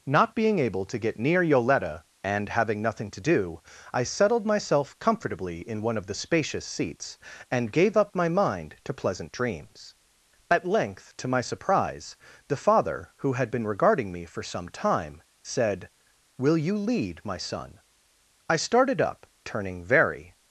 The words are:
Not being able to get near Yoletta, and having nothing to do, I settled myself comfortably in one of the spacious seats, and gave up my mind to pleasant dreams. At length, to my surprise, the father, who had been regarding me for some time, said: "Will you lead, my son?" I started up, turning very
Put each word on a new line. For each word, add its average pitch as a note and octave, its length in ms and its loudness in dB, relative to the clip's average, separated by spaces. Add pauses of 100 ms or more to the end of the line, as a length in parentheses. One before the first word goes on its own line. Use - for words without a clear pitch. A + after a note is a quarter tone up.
Not D#3+ 260 4
being A3 240 2
able G2 280 0
to - 120 -8
get G#2+ 220 -2
near E3 240 2
Yoletta, A#2+ 600 2 (200)
and G2+ 260 0
having G#2+ 320 0
nothing A2 300 -2
to G2+ 100 -14
do, G2 400 0 (320)
I B2+ 80 0
settled G#3 460 2
myself E3+ 500 0
comfortably F#2 640 -2
in G#2+ 220 -8
one A2+ 120 0
of F#2+ 120 -4
the G2+ 80 -6
spacious C#3+ 500 -2
seats, - 540 -8 (320)
and A#2+ 200 0
gave F3+ 240 2
up G#3 200 2
my F3 120 2
mind C#3+ 580 0
to C#3 100 -6
pleasant F#2 360 -4
dreams. - 600 -6 (560)
At E3+ 160 4
length, F3 520 -2
to - 100 -8
my B2+ 140 2
surprise, G#2 760 -2 (300)
the C#3 100 -2
father, C3 600 2
who C#3 160 0
had A#2+ 180 -2
been A#2+ 160 -2
regarding A2 440 2
me F2 140 -8
for - 160 -12
some F2+ 280 -8
time, F2+ 520 -4 (220)
said: G2+ 440 -2 (520)
"Will D3 180 4
you E3+ 200 0
lead, G3+ 460 -2
my F#2+ 140 -6
son?" C#2 420 -10 (680)
I E3 60 6
started A#3+ 460 2
up, - 260 -2 (180)
turning F#2 400 -6
very F2+ 500 2 (140)